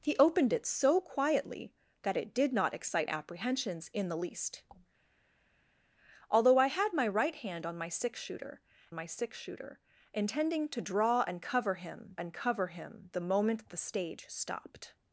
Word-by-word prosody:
He 295 0 0
opened 295 -1 +7
it - - 0
so 285 +6 +5
quietly 295 -5 -1 0.3
that - - -1
it - - -4
did 265 +2 +2
not 195 -5 +2
excite 155 - -1
apprehensions 175 - -3
in 200 -3 -2
the 165 - -3
least, 180 - -5 1.7
although 255 +4 +8
I 265 +1 +7
had 395 +6 0
my 265 -7 +3
right 220 +10 +1
hand 170 -6 -7
on 170 0 -5
my 165 0 -5
six 225 +8 -3
shooter - - -9 0.3
my 165 0 -6
six 230 +8 -6
shooter, - - -11 0.3
intending 305 +9 0
to 260 -5 -4
draw 225 +4 +3
and 175 -1 -6
cover 240 -7 +1
him 185 +3 -12
and 170 -1 -7
cover 230 -7 0
him 180 +3 -13
the 180 - -2
moment 210 +5 +1
the 175 - -13
stage 180 -1 -4
stopped. - - -7
220 Hz, 165 wpm, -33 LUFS, 180-265 Hz, 1.7 s, although